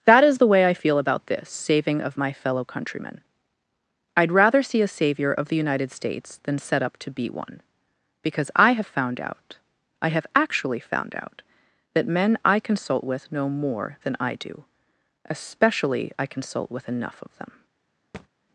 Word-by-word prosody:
That 230 +4 +11
is 290 -3 +6
the 250 - +7
way 190 -3 +7
I 180 - +5
feel 155 -5 +1
about 145 - 0
this - - -5
saving 150 -1 0
of 135 +2 -6
my 140 -1 -2
fellow 130 -2 -3
countrymen. - - -10 1.0
I'd 170 0 +5
rather 215 +8 +7
see 240 -4 0
a 205 - +2
savior 145 -5 0
of 145 +1 -3
the 160 - 0
United 135 -4 -1
States - - -8
than 145 0 -2
set 140 -1 -1
up 125 - -3
to 140 - -11
be 125 -4 -5
one; - - -12 0.6
because 155 -2 -3
I 210 +5 +9
have 215 -5 -1
found 125 -6 -3
out, - - -11 0.4
I 160 - +1
have 160 -1 -1
actually 290 +3 +1
found - - -5
out, - - -11 0.5
that - - +1
men 195 +6 +2
I 195 +2 +6
consult 200 -13 -2
with 130 +3 -6
know 140 -2 -2
more 140 0 -4
than - - -3
I - - -2
do, - - -13 0.6
especially 155 - 0
I 135 - -2
consult 135 -3 -8
with 125 +1 -10
enough 120 0 -6
of - - -18
them. - - -16
150 Hz, 180 wpm, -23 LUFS, 135-195 Hz, 1.0 s, That